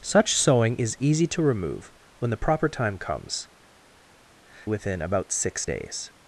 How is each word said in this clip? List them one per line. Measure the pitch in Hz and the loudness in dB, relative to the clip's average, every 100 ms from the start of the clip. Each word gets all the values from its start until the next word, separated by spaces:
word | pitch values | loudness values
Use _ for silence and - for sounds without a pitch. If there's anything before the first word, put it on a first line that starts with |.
Such | - 202 220 | 4 4 4
sewing | - - 123 113 123 | 2 4 6 4 2
is | 113 - | -4 0
easy | 139 156 165 | 0 2 2
to | - | 2
remove | 151 110 82 52 - - - - | 2 2 -2 -6 -12 -20 -20 -4
when | 120 | -4
the | 113 | 0
proper | - 156 156 | 0 2 0
time | - 110 95 | 0 -4 -4
comes, | - 73 - - - _ - - _ - _ - _ - - - - | -6 -6 -6 -10 -10 _ -20 -20 _ -20 _ -20 _ -20 -20 -12 -6
within | 107 101 90 | -4 -2 -4
about | 80 101 - | 0 -2 -2
six | - 92 - | -4 -4 -4
days. | - 57 - - - - | -4 -6 -6 -12 -12 -18